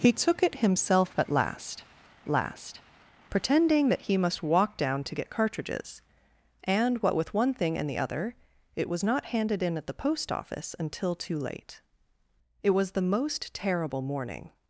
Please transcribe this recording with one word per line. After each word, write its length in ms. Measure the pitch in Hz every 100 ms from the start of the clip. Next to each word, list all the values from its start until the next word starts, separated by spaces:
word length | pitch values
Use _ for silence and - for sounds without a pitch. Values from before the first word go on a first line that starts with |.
He 100 | 247
took 300 | 240 - 339
it 140 | -
himself 640 | - 208 185 - 185 185 -
at 100 | -
last 540 | 143 95 - - - - - - - -
last, 520 | 147 95 - - - - - - _ -
pretending 640 | 196 - 294 330 302 277
that 100 | 190
he 160 | - 190
must 260 | 175 -
walk 360 | 151 170 208 -
down 260 | 135 139
to 100 | 139
get 140 | - -
cartridges, 720 | - 220 - - - - - _ _ _ _ _ _
and, 380 | - 196 240 240
what 120 | 202
with 200 | 156 160
one 180 | 202 262
thing 240 | 254 165 160
and 120 | 147
the 100 | 127
other, 360 | - 127 214 - _ _ _
it 140 | - -
was 160 | 175
not 220 | 196 262 -
handed 360 | 226 220 196
in 140 | 175 165
at 100 | -
the 60 |
Post 400 | - 277 311 -
Office 420 | - - - - -
until 360 | 156 - 180
too 220 | 175 - 156
late. 440 | 127 - - - _ _ _ _ _ _ _ _
It 80 | 202
was 220 | 190 190
the 100 | 190
most 500 | 180 208 294 - -
terrible 480 | - 196 175 160 135
morning. 520 | 131 139 120 67 - _